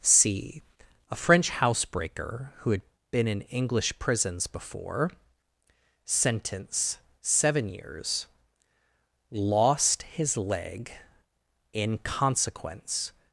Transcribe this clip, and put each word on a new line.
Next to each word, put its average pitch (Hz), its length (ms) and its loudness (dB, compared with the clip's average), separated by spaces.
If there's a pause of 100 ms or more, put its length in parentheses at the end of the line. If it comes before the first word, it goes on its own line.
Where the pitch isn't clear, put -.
C. - 600 4 (480)
A - 40 -4
French 175 360 4
housebreaker 117 1080 -2
who 123 100 0
had 98 120 2 (300)
been 117 160 2
in 101 140 -2
English 120 560 -2
prisons 95 480 -2
before. 95 680 -4 (920)
Sentence, - 920 -2 (220)
seven 147 480 2
years. - 600 -6 (1040)
Lost 107 720 2
his - 340 -4
leg 95 560 -6 (800)
in 107 260 -2
consequence - 1120 -4 (200)